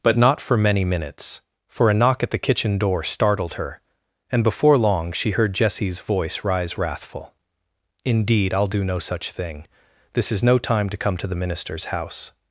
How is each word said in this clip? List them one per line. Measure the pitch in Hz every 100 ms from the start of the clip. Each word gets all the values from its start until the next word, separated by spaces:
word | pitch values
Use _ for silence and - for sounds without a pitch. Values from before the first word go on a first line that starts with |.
But | 117 117
not | 120 147
for | - 113
many | 107 101
minutes, | 92 90 73 - - - _ _ _
for | - 117
a |
knock | 104 123 127
at | 117
the | 110
kitchen | - - 107 98
door | 101 90
startled | - - 107 101 87
her, | - 73 - _ _ _ _ _
and | 120
before | 110 - 151 139
long | 110 92 85
she | - 110
heard | 98 107
Jessie's | 95 110 - 98 90
voice | - 95 80 -
rise | 101 92 87 -
wrathful. | 82 73 - - - _ _ _ _ _ _ _
"Indeed, | 127 113 104 110 95
I'll | 95 101
do | 101
no | 95 90
such | - 85 -
thing. | - 87 76 - _ _ _ _
This | - -
is | 104
no | 120 127
time | - 113 101
to | 101
come | 104 92
to | 92
the |
minister's | 90 90 85 - 82
house." | - 87 82 - - _ _